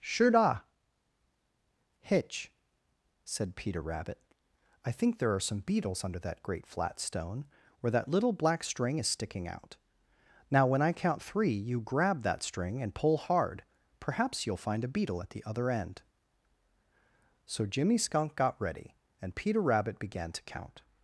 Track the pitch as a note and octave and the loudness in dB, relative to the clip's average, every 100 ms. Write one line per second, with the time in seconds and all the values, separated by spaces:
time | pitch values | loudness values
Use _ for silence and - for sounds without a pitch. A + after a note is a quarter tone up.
0 | - - A#3+ A3+ G3+ A2+ _ _ _ _ | -6 4 8 8 6 2 _ _ _ _
1 | _ _ _ _ _ _ _ _ _ _ | _ _ _ _ _ _ _ _ _ _
2 | - F#3+ - - - _ _ _ _ _ | 0 0 0 -10 -12 _ _ _ _ _
3 | _ _ - - G2 - G#2 F2 D#2 D#2+ | _ _ -12 -4 -4 -2 -4 -4 -4 -4
4 | - - _ _ _ _ _ _ - - | -6 -10 _ _ _ _ _ _ -6 0
5 | A#3+ A#3 A#2 G2 - G#2 G2+ G#3+ G2+ F#2 | 0 2 2 2 0 -4 0 -2 0 -4
6 | F#2+ F2 F2 - - E2+ - - E2+ - | -4 -4 -6 -6 -4 -6 -6 -4 -4 -4
7 | - F#2 E2 A2+ C#3+ _ _ _ A#2+ A#2 | -6 -6 -6 -8 -10 _ _ _ 0 0
8 | C3+ F3 B3 F#3+ D#3 E3 - - B2 D#3 | 2 2 2 2 2 2 -4 -2 0 0
9 | - - G#2+ G2+ F2 F2 - - _ _ | -2 -2 -4 -6 -8 -10 -14 -20 _ _
10 | _ _ _ - _ C3+ C3 C3+ D#3 E3 | _ _ _ -20 _ 4 6 4 2 2
11 | F3 D3 - G3+ G#3 G2+ A2 B2 A2+ C3 | 0 0 -4 0 2 0 0 -4 0 0
12 | F#3+ E3+ G#2 - - - F2+ A#2+ A2 - | 2 2 0 -2 -4 -4 -4 -2 -4 0
13 | D3+ D#3 - F3 A2+ - - _ _ _ | 2 2 2 2 2 -4 -16 _ _ _
14 | - - C4 - A#2 F2+ - G#2+ B2 G#3 | -6 -2 -2 -2 -4 -4 -2 -2 -2 -2
15 | F#3+ F2 F2 G#2+ A2 A2 B2 A#2 F2 F#2+ | -2 -4 -6 -10 -6 -2 0 0 -4 -10
16 | _ _ _ _ _ _ _ _ _ _ | _ _ _ _ _ _ _ _ _ _
17 | _ _ _ _ - - G#2 C3 E3+ A#3 | _ _ _ _ -10 -4 -2 2 2 2
18 | - D#3 D3+ - C3 - F#2+ - - _ | 2 0 0 2 0 2 -4 -4 -12 _
19 | _ _ F#2 - G#3 A3 E3 A2 G#2+ - | _ _ -8 -4 0 2 4 4 2 -4
20 | G2+ F#2 E2 - - - - - _ _ | -8 -6 -6 -8 -12 -12 -12 -18 _ _